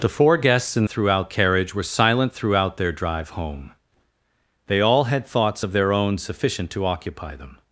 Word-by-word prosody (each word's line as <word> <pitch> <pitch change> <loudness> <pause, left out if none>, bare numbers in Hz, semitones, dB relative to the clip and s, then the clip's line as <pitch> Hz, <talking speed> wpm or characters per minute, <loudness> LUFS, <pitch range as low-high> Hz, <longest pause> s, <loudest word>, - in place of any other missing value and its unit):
The - - +1
four 155 +3 +5
guests 125 -5 +2
in 115 -2 +2
throughout 95 -4 0
carriage 95 -2 +1
were 100 -3 -4
silent 115 +7 +2
throughout 95 -3 0
their 90 -2 -2
drive 80 0 -6
home. 70 -4 -9 1.0
They 100 0 +1
all 125 +7 +4
had 130 -1 -2
thoughts 105 -2 -1
of 105 -4 -5
their 100 -1 +2
own 100 0 0
sufficient 90 -1 -5
to 95 0 -4
occupy 90 -1 -7
them. - - -20
100 Hz, 180 wpm, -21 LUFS, 95-115 Hz, 1.0 s, four